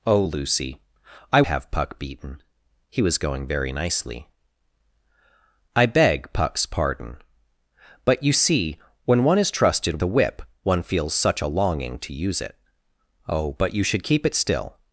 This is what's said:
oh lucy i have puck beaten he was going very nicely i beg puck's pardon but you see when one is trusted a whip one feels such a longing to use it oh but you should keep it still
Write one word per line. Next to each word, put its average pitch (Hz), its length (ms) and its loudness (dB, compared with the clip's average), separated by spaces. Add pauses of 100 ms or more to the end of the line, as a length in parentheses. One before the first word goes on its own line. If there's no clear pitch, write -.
oh 104 180 4
lucy 71 580 -4 (540)
i 143 120 6
have 71 260 -4
puck - 260 -2
beaten 69 460 -12 (460)
he - 120 -2
was 90 160 2
going 67 300 -4
very 67 260 -2
nicely 69 560 -6 (1500)
i 123 120 6
beg 113 460 2
puck's - 340 -2
pardon 64 500 -4 (880)
but 135 180 4
you 143 80 4
see 98 460 0 (280)
when 123 200 4
one 180 140 4
is 202 120 0
trusted 85 500 0
a 90 60 0
whip - 340 0 (220)
one 90 180 2
feels 78 320 -2
such - 300 0
a 76 40 -2
longing 73 520 -2
to - 160 -12
use 87 260 -4
it - 160 -12 (680)
oh 78 320 -2
but 95 160 -2
you 101 80 0
should 92 200 -2
keep 151 220 0
it 151 80 2
still - 460 -4 (140)